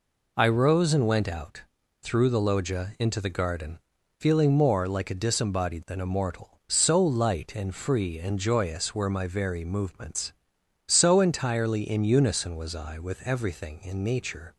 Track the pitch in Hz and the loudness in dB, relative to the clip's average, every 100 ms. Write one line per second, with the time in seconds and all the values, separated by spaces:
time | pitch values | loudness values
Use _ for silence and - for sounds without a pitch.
0 | _ _ _ - 117 113 139 160 170 151 | _ _ _ 2 2 4 4 4 4 2
1 | 110 110 98 85 76 - - _ _ _ | 4 2 0 -6 -12 -16 -20 _ _ _
2 | - 117 127 117 104 98 90 92 95 - | -2 2 4 2 2 0 0 -4 -6 -2
3 | 113 110 95 87 90 85 78 82 _ _ | -2 0 -4 -2 -4 -4 -8 -12 _ _
4 | _ _ 156 156 147 143 147 98 92 95 | _ _ 0 4 4 4 4 2 0 -2
5 | 92 92 113 - 104 92 90 85 - 92 | -4 -4 -2 0 -2 -2 -2 -6 -8 -6
6 | 92 95 95 - - _ _ - - 170 | -2 -2 -2 -6 -20 _ _ 0 4 4
7 | 180 117 117 82 - 110 95 - - 127 | 2 2 0 -2 -6 -6 -6 -6 -2 0
8 | 92 80 92 101 104 120 90 78 - 107 | 0 -4 -4 -2 0 0 -2 -4 -6 -2
9 | 98 98 92 95 98 87 85 101 95 - | -2 -2 -2 -2 -4 -4 -4 -4 -4 -8
10 | 78 - - _ _ _ _ _ - - | -10 -8 -8 _ _ _ _ _ 0 4
11 | 170 190 185 - 127 117 113 110 104 107 | 6 6 4 2 -2 0 0 -2 -2 0
12 | 107 127 127 - 87 82 80 82 78 80 | 4 6 4 2 -6 -8 -8 -8 -10 -10
13 | 85 95 123 127 107 80 80 78 90 95 | -8 -6 -4 -4 -4 -6 -12 -12 -8 -4
14 | 101 127 - - 80 | -2 -2 -6 -12 -16